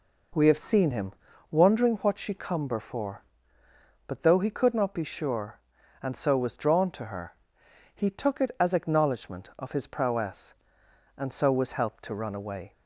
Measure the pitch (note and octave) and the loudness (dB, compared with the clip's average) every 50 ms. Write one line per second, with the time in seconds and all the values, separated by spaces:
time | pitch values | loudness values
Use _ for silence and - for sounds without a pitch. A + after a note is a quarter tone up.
0 | _ _ _ _ _ _ - D#3+ D3+ D3+ D3+ - - - - G#3 F#3 D3 A#2 A2+ | _ _ _ _ _ _ 0 4 6 6 6 4 2 2 4 4 4 2 0 -2
1 | G2 F#2+ - _ _ _ - - _ _ - D#3 E3+ G3 A3 A3 A#3+ A#3+ A3+ G3 | -4 -6 -10 _ _ _ -20 -20 _ _ 4 6 6 6 6 4 2 0 0 0
2 | - G#3 G3+ - - - G3 _ - - F#3 D#3+ D3 B2+ B2 A2 - - - A#2+ | 0 -2 -2 -2 -6 -8 -6 _ -6 -4 -4 -4 -2 -2 -4 -4 -4 -6 -8 -6
3 | G#2+ G2 G2 - _ _ _ _ _ _ _ _ _ _ _ _ _ _ _ _ | -6 -6 -8 -12 _ _ _ _ _ _ _ _ _ _ _ _ _ _ _ _
4 | _ - C3+ - - D#3+ F3 F#3 F#3 G#3+ - - B3+ B3 A#3+ A3+ G3+ G3 _ F3+ | _ -10 -10 2 4 6 6 6 2 -2 0 2 2 2 4 2 -2 -2 _ -6
5 | D#3 - - - E3 C#3 B2 A2 G#2 G#2 - _ _ _ _ _ _ _ _ _ | -6 -4 -4 -4 -2 -2 -2 -2 -4 -6 -12 _ _ _ _ _ _ _ _ _
6 | - C3 B2+ - - D3+ C#3 C3 B2 A#2 - - - D3 D#3+ F3+ F#3+ F3+ - - | -8 -6 -4 -2 2 2 2 2 2 -2 -4 -2 2 2 4 4 2 0 -4 -8
7 | A#2 G#2 G#2+ F2+ F2 F#2 _ _ _ _ _ _ _ _ - - - _ _ - | -10 -8 -8 -10 -10 -10 _ _ _ _ _ _ _ _ -20 -20 -20 _ _ -4
8 | G3+ G3 - - - C#4+ C4+ - C4+ A#3+ - _ F3+ F3 F3+ E3+ - D#3+ D#3 D#3 | -4 -4 -4 0 -2 -2 0 0 -2 -4 0 _ 0 0 0 -2 0 2 2 2
9 | D#3 C#3+ B2+ A2+ - - F#2+ F2+ - - - - C3 - - C#3+ A#2+ - - - | 2 2 0 -4 -8 -12 -12 -14 -14 -16 -14 -12 -12 -6 -6 -6 -6 -6 -6 -4
10 | C3+ B2 A#2+ A#2 G#2+ F#2+ G2 - - - - _ _ _ _ _ _ _ _ _ | -2 -2 0 -2 -4 -4 -6 -10 -12 -12 -16 _ _ _ _ _ _ _ _ _
11 | _ _ _ - C3+ C3 - - D3 C#3 C3 C3 C3 - - - A#2+ G#2+ _ _ | _ _ _ -10 -8 -6 -2 0 2 2 2 2 0 -2 0 -2 -2 -2 _ _
12 | - - A2+ G2+ A2 G#2+ G2 G2+ G2+ G#2 G2 F#2+ E2+ - _ _ _ | -12 -10 -8 -6 -6 -6 -6 -6 -8 -8 -8 -8 -10 -14 _ _ _